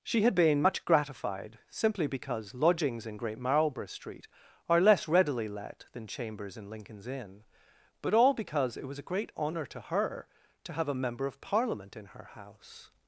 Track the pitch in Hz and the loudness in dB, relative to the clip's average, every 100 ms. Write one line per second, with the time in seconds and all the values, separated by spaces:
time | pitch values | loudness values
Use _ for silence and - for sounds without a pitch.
0 | - 233 208 185 165 147 170 - - 156 | 0 4 4 6 4 6 2 0 4 4
1 | 143 131 107 98 104 - _ - 220 208 | 4 -6 -6 -6 -8 -14 _ 0 0 2
2 | 143 135 - 113 104 123 156 165 151 117 | 0 0 -2 -4 -4 2 4 4 0 -2
3 | 107 104 113 110 127 147 156 123 101 - | -8 -6 -6 -4 0 2 2 -2 -10 -10
4 | - 104 - _ - _ - 170 196 196 | -12 -12 -16 _ -20 _ 2 6 6 6
5 | - 170 151 123 107 101 107 - - 123 | 6 4 4 0 -2 -6 -8 -14 -14 -12
6 | 110 - 113 104 101 101 101 110 104 107 | -10 -6 -6 -6 -8 -10 -10 -12 -12 -12
7 | 107 135 101 98 - _ _ _ _ _ | -8 -8 -8 -14 -20 _ _ _ _ _
8 | 151 214 254 262 - 151 127 - 135 139 | 2 4 4 2 -2 0 0 -2 -8 -8
9 | - 185 226 - 151 170 139 123 - 180 | -4 -4 -4 -4 -4 -4 -8 -10 -2 -2
10 | 226 - - _ _ _ - 156 143 131 | -2 -6 -12 _ _ _ -10 -4 -2 0
11 | 127 120 139 - - 208 247 123 98 - | -2 -2 -4 -4 -2 0 0 -4 -8 -14
12 | 101 - 107 110 101 107 - - - _ | -14 -16 -16 -16 -16 -18 -20 -20 -20 _